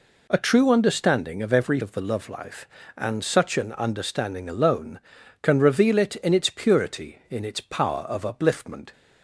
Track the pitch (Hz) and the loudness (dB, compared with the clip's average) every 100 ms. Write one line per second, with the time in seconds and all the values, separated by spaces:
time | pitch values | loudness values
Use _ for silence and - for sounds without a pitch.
0 | _ _ _ 185 - 233 269 233 214 - | _ _ _ -2 4 4 6 4 4 2
1 | 180 131 80 90 107 127 123 143 107 - | 2 2 -2 -6 2 2 2 -2 -2 -6
2 | 95 110 - - - - - - - - | -4 -4 -6 -14 -14 -16 -20 -20 -20 -8
3 | 113 110 - 185 165 - 107 - 117 104 | -4 -4 2 2 2 -2 -4 -4 -4 -4
4 | 95 - 107 92 90 87 160 107 78 113 | -4 -4 -4 -6 -8 0 0 0 -6 -16
5 | _ - - _ - 139 143 139 220 208 | _ -20 -20 _ 0 4 4 6 4 4
6 | 202 - 175 185 - - 233 170 95 - | 0 -2 0 2 0 -2 2 2 2 -8
7 | 76 - _ 120 107 - - - 110 71 | -14 -16 _ -8 -6 -8 -10 -4 -2 -2
8 | - 107 107 120 160 - - 139 - _ | -6 -6 -6 0 0 0 -10 -14 -16 _
9 | _ _ | _ _